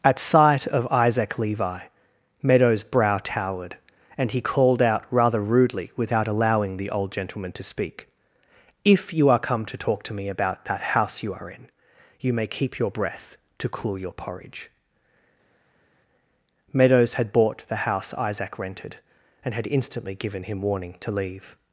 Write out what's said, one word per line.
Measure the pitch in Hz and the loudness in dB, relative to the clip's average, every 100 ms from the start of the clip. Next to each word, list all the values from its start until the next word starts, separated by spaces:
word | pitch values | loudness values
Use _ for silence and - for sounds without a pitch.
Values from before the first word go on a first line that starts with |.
At | 139 127 | 4 2
sight | - 160 151 139 - | 4 6 6 4 0
of | 127 123 | -2 2
Isaac | 127 120 113 104 - | 2 4 2 -2 -4
Levi | 107 107 92 90 - _ _ _ _ _ | -4 -2 -4 -6 -16 _ _ _ _ _
Meadows' | 135 131 123 107 | 4 6 6 2
brow | - 127 107 101 | 0 2 2 0
towered, | - 113 95 92 90 - _ _ _ - | -2 -6 -4 -6 -10 -16 _ _ _ -6
and | 120 | -4
he | 123 | -2
called | - - 127 123 | -2 2 4 4
out | 120 107 - | 2 2 0
rather | 120 117 110 | 2 2 2
rudely | 104 120 123 98 90 | 2 4 4 2 -8
without | - 110 113 107 | -6 -2 0 0
allowing | 104 113 110 98 95 | 0 2 2 0 -6
the | 98 | -4
old | 104 98 | -4 -4
gentleman | 101 92 107 92 | -6 -8 -8 -10
to | - | -6
speak, | - - 90 - - _ _ _ _ _ _ _ 202 | -8 -4 -6 -8 -20 _ _ _ _ _ _ _ 4
"If | 196 - | 4 2
you | 160 139 | 2 4
are | 120 | 4
come | - 117 110 | 2 -4 -4
to | - | -4
talk | - 104 | -4 -4
to | - | -6
me | 104 98 | -8 -6
about | 95 98 95 | -2 -2 -4
that | - 101 - 117 | -6 -6 0 0
house | 104 - | 0 -4
you | 110 | -8
are | 92 90 | -8 -12
in | 95 120 _ _ _ _ _ | -16 -20 _ _ _ _ _
you | 127 | -2
may | 117 107 | -2 -4
keep | - 131 - | -4 -6 -2
your | 110 | -4
breath | 110 92 - - - _ _ | -2 -4 -6 -20 -20 _ _
to | 120 | -6
cool | - 110 95 | -4 -6 -4
your | 90 | -8
porridge." | - - 92 - - - _ _ _ _ _ _ _ _ _ _ _ _ _ _ _ _ _ _ _ _ | -8 -10 -10 -14 -18 -18 _ _ _ _ _ _ _ _ _ _ _ _ _ _ _ _ _ _ _ _
Meadows | 135 131 127 117 - | 4 6 6 4 0
had | 113 | 0
bought | 120 110 - - | 2 2 0 -10
the | 107 | -6
house | - 98 - | -4 -4 -6
Isaac | - 110 101 95 - | -6 -6 -6 -8 -8
rented, | 95 95 - - _ _ _ _ | -10 -10 -14 -18 _ _ _ _
and | 131 | -8
had | 113 110 | -6 -2
instantly | 139 120 120 110 | -2 -2 -8 -10
given | 98 107 98 | -8 -8 -8
him | 95 101 | -8 -4
warning | 101 98 90 85 | -2 -4 -6 -10
to | - | -6
leave. | 101 95 95 - _ _ | -4 -4 -8 -18 _ _